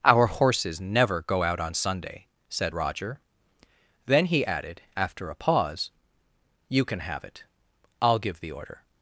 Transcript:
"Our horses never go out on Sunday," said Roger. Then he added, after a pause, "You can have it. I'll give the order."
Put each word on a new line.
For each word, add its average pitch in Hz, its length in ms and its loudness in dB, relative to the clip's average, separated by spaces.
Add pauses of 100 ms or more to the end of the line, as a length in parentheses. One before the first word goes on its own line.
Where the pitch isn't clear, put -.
"Our 120 240 8
horses 98 540 0
never 101 400 2
go 92 220 0
out 85 160 0
on 80 140 -6
Sunday," - 540 -4 (220)
said 82 260 -4
Roger. 82 480 -6 (840)
Then 143 200 4
he 160 200 0
added, 85 360 -6 (140)
after 95 320 -4
a 76 60 -10
pause, 92 560 0 (760)
"You 131 160 0
can 101 160 -6
have 90 240 -8
it. - 200 -20 (560)
I'll 117 180 4
give 101 220 -6
the 80 120 -10
order." - 300 -14 (200)